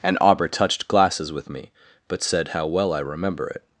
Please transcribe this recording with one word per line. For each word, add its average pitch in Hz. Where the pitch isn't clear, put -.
And 92
Auber 92
touched -
glasses 92
with 76
me 65
but 87
said 85
how 80
well 90
I 78
remember 76
it! -